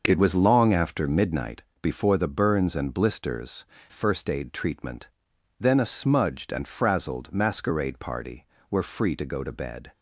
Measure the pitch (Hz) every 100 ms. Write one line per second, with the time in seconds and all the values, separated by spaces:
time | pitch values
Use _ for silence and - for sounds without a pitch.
0 | - 87 95 92 98 123 113 90 82 -
1 | 73 78 101 78 57 58 _ _ 80 -
2 | 101 95 80 71 104 101 92 80 69 64
3 | 107 - - 58 62 - - - - -
4 | 107 95 - 71 65 - 87 71 62 60
5 | - _ _ _ _ _ 120 135 113 -
6 | 135 139 92 65 - 65 71 - 113 92
7 | - 64 64 95 107 - - 78 67 65
8 | - 60 60 62 _ _ _ 98 - -
9 | 104 71 69 67 65 58 62 60 64 _